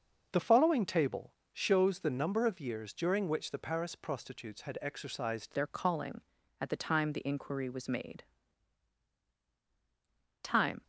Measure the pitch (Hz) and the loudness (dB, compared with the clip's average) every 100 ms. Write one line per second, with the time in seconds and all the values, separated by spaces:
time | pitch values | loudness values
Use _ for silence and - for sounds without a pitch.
0 | _ _ _ 180 - 233 320 285 190 175 | _ _ _ -2 8 8 8 4 2 2
1 | 139 95 - _ _ - - 190 190 185 | 2 0 -8 _ _ -8 2 4 4 2
2 | 156 127 160 202 233 185 135 110 110 - | -2 0 0 2 0 0 -4 -4 -6 -4
3 | 170 202 185 156 - - - 165 170 - | 0 0 0 -2 -2 -8 -4 -4 -4 -8
4 | - 135 - 131 113 104 - 131 143 - | -6 -6 -6 -12 -12 -10 -8 -6 -6 -8
5 | 123 - 120 113 - - 143 - 180 165 | -10 -4 -2 -2 -4 -4 -4 0 0 0
6 | 139 - _ _ _ _ 143 - - 160 | -4 -10 _ _ _ _ -4 -4 0 2
7 | 151 143 139 143 - 139 131 127 - 123 | 2 -2 -4 -4 -4 -4 -4 -6 -4 -4
8 | - - - _ _ _ _ _ _ _ | -4 -14 -18 _ _ _ _ _ _ _
9 | _ _ _ _ _ _ _ _ _ _ | _ _ _ _ _ _ _ _ _ _
10 | _ _ _ _ - 226 147 - | _ _ _ _ 0 2 2 0